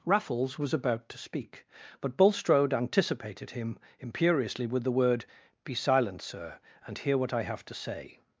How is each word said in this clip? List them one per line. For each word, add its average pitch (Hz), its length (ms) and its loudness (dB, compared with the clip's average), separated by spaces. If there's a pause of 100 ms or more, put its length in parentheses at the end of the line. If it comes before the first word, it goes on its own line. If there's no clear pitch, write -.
Raffles 131 520 0
was 143 160 0
about 123 360 -2
to - 80 -14
speak, - 480 -10 (340)
but 131 180 -4
Bulstrode 151 560 6
anticipated 117 760 -2
him 117 260 -6 (220)
imperiously 131 680 0
with 120 180 -2
the 127 80 0
word, 123 340 2 (380)
"Be 131 120 -8
silent, 123 460 2
sir, 85 380 -12 (280)
and 104 100 -10
hear 139 200 0
what 127 160 -2
I 117 100 0
have 107 220 -6
to - 80 -14
say. 82 460 -10 (220)